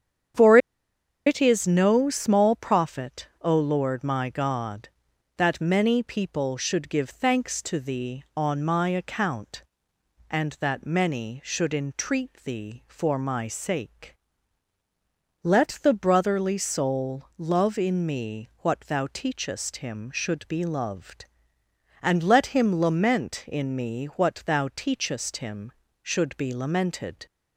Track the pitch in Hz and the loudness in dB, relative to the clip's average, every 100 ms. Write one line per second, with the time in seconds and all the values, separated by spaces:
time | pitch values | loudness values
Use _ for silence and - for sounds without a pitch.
0 | _ _ _ - 220 226 - _ _ _ | _ _ _ 6 10 10 6 _ _ _
1 | _ _ 285 - 262 226 180 175 196 233 | _ _ -2 4 2 4 4 4 6 4
2 | 277 - - 202 208 233 - 190 165 - | 2 -2 2 4 4 2 2 2 2 -6
3 | 127 - - _ 170 160 147 147 135 127 | -12 -14 -20 _ 2 2 2 0 0 -2
4 | 139 135 127 131 139 127 113 104 - _ | -2 -2 -2 -2 -2 -2 -6 -8 -16 _
5 | _ _ _ - 175 - 165 190 220 240 | _ _ _ 0 0 0 0 2 2 0
6 | 233 - 190 151 135 127 - 180 147 156 | -2 -6 -4 -2 -2 -2 -2 -4 -2 -2
7 | 135 - 254 254 247 - - 165 131 127 | -2 -2 0 0 -2 -10 -6 -6 -4 -6
8 | 123 127 - - 151 143 151 170 180 180 | -6 -8 -10 -4 -2 0 0 0 0 -2
9 | - - 196 120 104 - _ _ _ _ | -6 -4 -2 -2 -10 -18 _ _ _ _
10 | _ _ _ 156 151 - 143 131 - 175 | _ _ _ -4 -4 -4 -4 -4 -2 0
11 | 180 131 110 123 - - 165 147 139 - | 0 -2 -6 -10 -8 -2 -2 0 -4 -6
12 | - 262 254 _ - 117 104 120 _ - | -4 -4 -4 _ -8 -8 -8 -14 _ -2
13 | 160 139 135 127 113 - - 170 104 _ | 0 0 0 -2 -4 -8 -4 -4 -6 _
14 | - _ _ _ _ _ _ _ _ _ | -20 _ _ _ _ _ _ _ _ _
15 | _ _ _ _ 170 202 302 - 294 220 | _ _ _ _ 2 2 2 2 2 4
16 | 185 185 190 196 190 196 - - 135 135 | 4 4 4 0 0 -2 -4 -2 0 0
17 | 131 135 - - 160 175 208 214 185 180 | -4 -8 -12 -10 0 2 2 0 0 0
18 | 165 135 110 110 113 _ 170 147 - 143 | 0 -2 -4 -8 -12 _ -2 -2 -2 -4
19 | 135 - 262 - - - - - 127 107 | -2 -4 -6 -6 -8 -8 -10 -8 -10 -8
20 | 113 - - 160 - 160 170 151 113 95 | -8 -6 -4 -4 -4 -4 -2 -2 -4 -6
21 | - - - _ _ _ _ _ _ _ | -14 -20 -20 _ _ _ _ _ _ _
22 | - 175 170 247 - 269 226 170 165 165 | 0 2 6 4 4 2 2 4 2 2
23 | 214 247 117 - - 147 135 131 120 117 | 2 0 -2 -10 -8 -6 -4 -4 -6 -6
24 | 143 - 175 - - 147 139 - - 262 | -8 0 0 0 -2 0 0 -4 -4 -4
25 | - 131 - - 117 104 110 _ _ _ | -4 -6 -8 -8 -8 -8 -12 _ _ _
26 | - - 151 - 135 123 135 180 185 - | -6 -2 -2 -2 -6 -4 -2 0 -2 -4
27 | 98 - - _ _ | -10 -10 -20 _ _